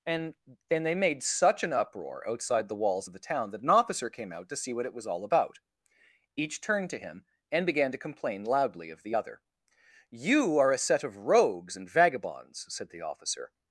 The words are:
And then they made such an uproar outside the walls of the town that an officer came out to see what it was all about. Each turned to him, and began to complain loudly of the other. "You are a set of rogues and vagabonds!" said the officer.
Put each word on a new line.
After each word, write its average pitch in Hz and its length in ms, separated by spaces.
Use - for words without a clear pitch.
And 160 300
then 160 140
they 160 120
made 170 280
such - 400
an 170 100
uproar 85 540
outside 117 400
the 107 80
walls 98 320
of 90 80
the 95 60
town 120 320
that 104 120
an 143 60
officer 196 400
came 104 220
out 87 180
to 139 80
see - 160
what 120 120
it 123 80
was 107 140
all 92 180
about. 113 340
Each 151 240
turned 202 300
to 127 80
him, 92 260
and 175 160
began 143 240
to 135 80
complain 117 460
loudly 110 460
of 80 120
the 110 140
other. - 260
"You 165 480
are 135 120
a 131 80
set - 240
of 107 140
rogues 104 600
and 92 120
vagabonds!" 92 800
said - 220
the 85 100
officer. 73 520